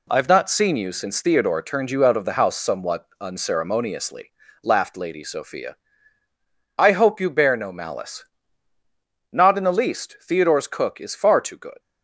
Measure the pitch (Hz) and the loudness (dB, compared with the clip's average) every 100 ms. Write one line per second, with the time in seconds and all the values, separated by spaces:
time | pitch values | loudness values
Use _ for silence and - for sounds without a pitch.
0 | _ 127 135 185 - - 208 139 92 87 | _ 0 4 4 4 0 0 0 -4 -6
1 | 101 - 175 156 101 82 - 139 131 135 | -8 -4 2 2 2 -2 -4 -6 -4 2
2 | 127 110 95 95 101 - - 95 90 85 | 4 2 -2 0 0 0 -4 -2 -2 -6
3 | _ _ 98 92 - 85 82 110 120 78 | _ _ -12 -8 -4 -4 -2 -4 -4 -8
4 | - - - _ _ _ 110 107 92 92 | -10 -12 -20 _ _ _ 0 0 0 -8
5 | 87 78 73 78 76 69 64 - _ _ | -10 -10 -10 -12 -12 -14 -14 -16 _ _
6 | _ _ _ _ _ _ _ - 190 185 | _ _ _ _ _ _ _ 2 4 6
7 | 220 208 185 143 143 120 101 90 82 64 | 2 2 -2 2 2 2 -4 -8 -8 -10
8 | - - - _ _ _ _ _ _ _ | -12 -16 -20 _ _ _ _ _ _ _
9 | _ _ _ 151 185 196 190 180 247 - | _ _ _ 2 4 4 0 0 -2 -4
10 | - - - 175 170 143 - - 117 - | -12 -18 -2 2 4 2 0 -4 -4 -4
11 | 101 - 202 160 - 87 - - _ _ | -14 0 2 2 0 -14 -18 -18 _ _